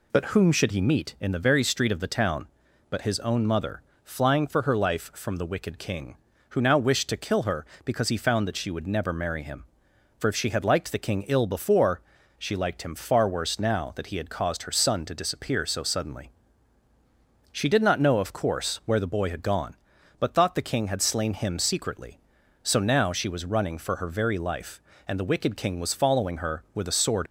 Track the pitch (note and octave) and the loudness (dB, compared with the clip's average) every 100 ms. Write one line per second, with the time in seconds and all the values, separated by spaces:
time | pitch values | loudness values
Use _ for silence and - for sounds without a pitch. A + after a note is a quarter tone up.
0 | _ C#3+ - G#3+ F#3 D#3 B2 G#2 G#2 C#3+ | _ 0 4 6 6 6 2 2 2 2
1 | - - G2 F2+ A#2+ C#3+ A#2+ - A#2+ F2+ | -2 -6 -2 0 4 4 2 0 0 0
2 | F#2 - G2+ D2+ - _ _ _ _ - | -2 0 0 0 -8 _ _ _ _ -4
3 | G#2+ G2 A#2 A#2+ A2 A2 D#2 - _ _ | -2 -2 0 0 2 0 0 -10 _ _
4 | - - C3 D3 D3 D#3 C3+ A2+ F#2+ E2+ | -16 0 2 2 2 0 0 2 2 0
5 | - - - F2+ E2+ F#2 - D#2 - F2 | -4 -10 -6 -4 -4 -6 -6 -10 -8 -8
6 | B1+ - _ _ _ - B2 D3 A#2+ C3+ | -8 -16 _ _ _ 0 4 4 4 0
7 | - A2 - G#3+ A2 D#2+ - - - - | 0 -6 -2 0 0 -4 -6 -10 -6 -4
8 | A2+ A2 - A2+ G2 - G2+ E2 E2+ G#2+ | -2 0 2 2 0 -4 -6 -6 -2 0
9 | F#2+ E2+ E2+ D#2+ C#2 C2+ - _ _ _ | 0 -2 -2 -4 -8 -12 -14 _ _ _
10 | _ _ A2 - A#2 A2 G2 D#3+ - - | _ _ 0 0 0 0 2 2 0 -6
11 | - G2 G#2 C#3 G#2+ F#2 - G3+ G#2+ F2 | -2 -2 0 0 0 -2 2 4 4 0
12 | _ _ _ _ - G2 F2+ F2 E2+ D#2+ | _ _ _ _ -6 -2 -2 -4 -10 -10
13 | - B2 G#2+ F2+ E2 - A2 G2+ C#2 - | 2 4 4 0 -4 -2 0 0 -4 -10
14 | D#2 F#2 D#2 - F2+ E2+ - - - G2+ | -8 -8 -8 -4 -4 -2 -4 0 2 0
15 | D#2 D#2+ D#2+ - - A#2+ D#2 - D2 F#2 | -4 -6 -6 -6 -4 -2 -2 -4 -2 -2
16 | D#2 B1+ C2+ _ _ _ _ _ _ _ | -4 -10 -16 _ _ _ _ _ _ _
17 | _ _ _ _ _ - D3 G#3+ A3 C3 | _ _ _ _ _ -2 2 4 4 4
18 | C#3+ A2+ F#2+ - B2+ C#2+ - - - A2 | 4 4 2 -2 -2 0 -4 -6 0 0
19 | F#2+ G#2+ F#2+ E2+ G#2 G2+ A#1 - _ _ | 2 -2 -2 -2 -2 -2 -2 -12 _ _
20 | _ _ A#2 - F3 - - B2 G2+ G2 | _ _ 0 4 4 2 -2 -2 -2 0
21 | - A2+ A2 G2+ G#2 E2+ - F#2 - - | 0 2 0 0 -2 0 -2 -2 -4 -8
22 | B1 - _ _ _ _ - A#2 G2+ C#3 | -14 -18 _ _ _ _ 0 2 4 4
23 | F#2+ F2 G#2 E2+ F2 A2 F#2+ E2 - F#2 | 2 0 -4 -4 -2 0 0 -4 -4 -4
24 | F2+ F2 A2+ G2 E2+ C#2+ - - _ - | -4 -2 0 0 -2 -6 -8 -18 _ -16
25 | - G2 F#2 E3 D3 G2+ G#2+ F2 E2+ - | -6 -4 -2 0 -2 -2 -4 -2 -4 0
26 | C3+ C3+ F#2 E2 E2+ D#2 - A2 E2+ - | 2 2 0 -2 -4 -6 -6 -6 -2 0
27 | - G#2+ E2+ | 2 0 -2